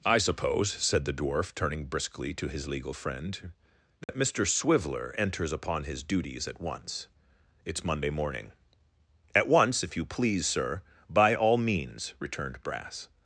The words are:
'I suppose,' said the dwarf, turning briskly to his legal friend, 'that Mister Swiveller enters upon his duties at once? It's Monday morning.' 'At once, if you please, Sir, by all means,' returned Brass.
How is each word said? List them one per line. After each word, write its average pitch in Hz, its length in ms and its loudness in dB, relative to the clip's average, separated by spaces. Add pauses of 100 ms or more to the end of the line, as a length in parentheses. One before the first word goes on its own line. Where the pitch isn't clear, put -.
'I 113 140 4
suppose,' 90 540 2
said - 340 0
the 71 80 0
dwarf, 71 400 -2
turning 76 320 -2
briskly 71 480 -6
to - 140 -4
his 69 200 -6
legal 69 260 -6
friend, 78 580 -8 (480)
'that - 160 -10
Mister 131 300 0
Swiveller 73 720 2
enters 90 360 0
upon 80 300 -4
his 69 180 -6
duties 71 460 -2
at 62 120 -10
once? - 480 -8 (580)
It's - 180 -6
Monday 78 260 0
morning.' 71 420 -4 (840)
'At 101 120 6
once, 131 360 6
if - 120 -8
you 85 80 -2
please, 107 440 0
Sir, 73 340 0 (260)
by 107 280 6
all 117 240 6
means,' 76 600 -2
returned 67 440 -8
Brass. - 460 -8 (160)